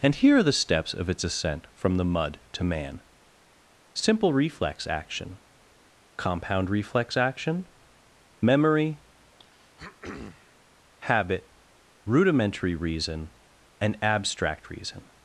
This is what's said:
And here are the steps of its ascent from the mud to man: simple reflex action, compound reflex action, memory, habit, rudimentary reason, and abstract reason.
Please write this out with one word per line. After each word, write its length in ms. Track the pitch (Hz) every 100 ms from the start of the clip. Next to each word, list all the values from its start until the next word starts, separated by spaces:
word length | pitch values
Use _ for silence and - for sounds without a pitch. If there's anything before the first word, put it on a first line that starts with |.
And 120 | 139
here 220 | 143 277 285
are 60 |
the 100 | 165
steps 420 | - - 80 76
of 140 | - 90
its 140 | 87
ascent 440 | 87 - 85 76 -
from 220 | - 95 92
the 80 |
mud 340 | 90 85 76 - -
to 100 | -
man: 400 | 90 80 69 69 _ _ _ _ _ _ _ _ _
simple 400 | - - 220 196
reflex 540 | 135 156 - 76 - -
action, 500 | 78 - - 90 95 _ _ _ _ _ _ _ -
compound 540 | 95 87 - 95 92
reflex 440 | 104 101 123 117
action, 520 | 131 127 131 - 175 190 _ - _ _ _ _ _
memory, 580 | 110 139 156 156 156 151 _ _ _ _ - _ _ _ - _ - - 107 - _ _ _ _ _ _
habit, 500 | - 117 90 92 - _ _ _ _ _
rudimentary 680 | 104 131 190 147 104 - 92
reason, 540 | 82 82 80 78 80 80 - _ _ _ _
and 180 | 107 104
abstract 680 | 107 107 101 - 82 76 -
reason. 360 | - - - - _